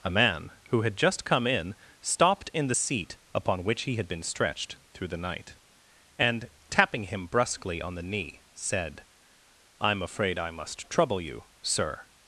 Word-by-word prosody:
A - - -2
man - - +5 0.2
who 120 - +3
had 110 -2 0
just 185 - +3
come 150 -8 +4
in 110 -6 +1 0.3
stopped 185 +4 +4
in 155 -3 +1
the 120 - +2
seat - - +1 0.2
upon 90 - 0
which 115 +4 0
he 130 -4 -2
had 115 - -2
been 85 -2 -6
stretched - - -2 0.2
through 90 - -8
the 85 - -6
night, 85 -1 -7 0.6
and, 120 0 +3 0.2
tapping 190 - +5
him 95 -1 -7
brusquely 95 -5 0
on 90 0 -6
the 85 - -8
knee, 95 -4 -5
said, - - -3 0.8
"I'm 105 -3 +3
afraid 90 +1 -1
I 85 0 -3
must 80 -2 -9
trouble 95 -3 +3
you, 80 - -10 0.2
sir." - - 0
100 Hz, 170 wpm, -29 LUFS, 90-120 Hz, 0.8 s, man